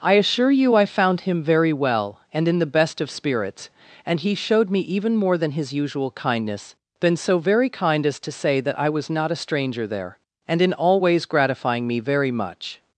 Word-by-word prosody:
I 185 - +4
assure 220 +6 +4
you 265 -3 +4
I 210 -2 +7
found 185 -3 +1
him 175 -4 -2
very 160 +1 +3
well 115 -8 -1
and 155 +2 0
in 170 +1 +2
the 165 - +1
best 155 +2 +1
of 145 -5 -4
Spirits, 115 -9 -4 0.3
and 170 0 -1
he 205 +6 -1
showed 220 +1 +1
me 200 - +2
even 205 +6 -1
more 185 -4 +2
than 165 -3 -2
his 145 -2 -5
usual 145 -2 -3
kindness; 110 -7 -4 0.2
been 170 -1 +3
so 180 +3 +1
very 210 +9 +2
kind 155 -8 0
as 145 -3 -1
to 155 - -8
say 140 -1 0
that 140 +1 -4
I 145 +1 +1
was 150 +1 -4
not 155 0 -1
a - - -1
stranger 130 -8 -3
there, 100 -3 -8 0.3
and 165 0 0
in 185 +1 +4
all 185 +3 +3
ways 170 -3 +2
gratifying 125 -3 0
me 120 0 -2
very 140 +2 0
much. 100 -7 -7
155 Hz, 215 wpm, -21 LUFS, 135-185 Hz, 0.3 s, I